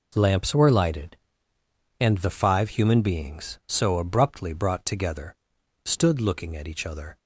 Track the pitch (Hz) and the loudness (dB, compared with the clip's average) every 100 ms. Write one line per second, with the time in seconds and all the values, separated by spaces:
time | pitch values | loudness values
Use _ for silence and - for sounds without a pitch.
0 | _ 107 98 95 - 147 147 113 85 78 | _ 2 4 4 0 4 6 6 2 -4
1 | 73 - _ _ _ _ _ _ _ _ | -10 -18 _ _ _ _ _ _ _ _
2 | 117 101 92 - 101 95 107 - 107 117 | 2 2 0 0 2 2 -2 0 2 2
3 | 104 85 73 78 - - - - 107 87 | 2 -4 -8 -12 -16 -16 -6 -2 0 -2
4 | 87 113 143 - 82 80 98 90 - 101 | 0 2 0 0 -10 -4 -2 -2 -6 -4
5 | 92 80 73 - _ _ _ _ - - | -4 -6 -12 -18 _ _ _ _ -8 2
6 | 165 143 107 87 85 80 73 78 85 76 | 2 2 -2 -2 -8 -10 -10 -8 -10 -10
7 | 76 - | -14 -18